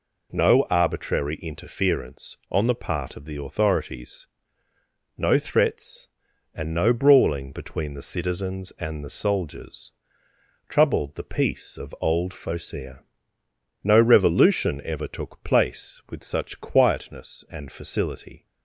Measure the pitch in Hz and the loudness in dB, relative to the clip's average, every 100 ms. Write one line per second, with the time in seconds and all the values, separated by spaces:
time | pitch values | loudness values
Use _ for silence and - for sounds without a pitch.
0 | _ _ _ 87 87 127 - 87 82 82 | _ _ _ 0 4 4 4 2 2 0
1 | - 80 71 82 82 73 - - 95 76 | -2 -2 -2 -4 -8 -10 -14 -2 0 0
2 | 64 67 - - _ 98 117 117 - 76 | -4 -14 -16 -18 _ 0 0 -2 -2 -4
3 | 69 - 73 73 69 - 107 87 - 62 | -4 -10 -8 -6 -6 0 2 2 -2 -10
4 | 62 - - _ _ _ _ _ _ _ | -10 -16 -20 _ _ _ _ _ _ _
5 | _ - 90 139 - 113 101 - - - | _ -4 2 2 2 2 2 0 -16 -16
6 | - _ _ _ _ - 80 82 101 120 | -20 _ _ _ _ -6 -2 0 2 4
7 | 139 139 95 71 67 73 - 85 76 69 | 6 6 6 0 -6 -8 -6 -4 -4 -6
8 | - 90 87 87 95 95 92 - 80 78 | -6 -2 -2 -2 -4 -4 -8 -8 -6 -4
9 | 71 - 104 101 82 67 - - - _ | -6 -2 0 0 -2 -8 -12 -14 -16 _
10 | _ _ _ _ _ _ _ - 151 101 | _ _ _ _ _ _ _ 2 4 2
11 | 73 - - - 127 - - - 69 - | -2 -6 -6 0 0 -2 -12 -10 -10 -2
12 | 82 82 90 - - 85 - 76 65 65 | 0 2 0 -6 -6 -6 -6 -8 -10 -14
13 | _ _ _ _ _ _ _ _ 104 107 | _ _ _ _ _ _ _ _ 4 6
14 | 117 113 92 90 175 - 95 71 80 76 | 8 6 6 6 4 4 -2 -2 -4 -4
15 | 73 - 76 - - 123 71 - - - | -4 -6 -8 -8 0 2 2 -4 -12 -16
16 | _ 76 - 80 - - - 131 123 73 | _ -12 -4 -4 -4 -12 2 4 4 2
17 | - 67 - - - 78 71 - 90 - | -6 -14 -14 -18 -12 -12 -10 -10 -4 -2
18 | 85 67 - 69 _ _ | -2 -4 -14 -20 _ _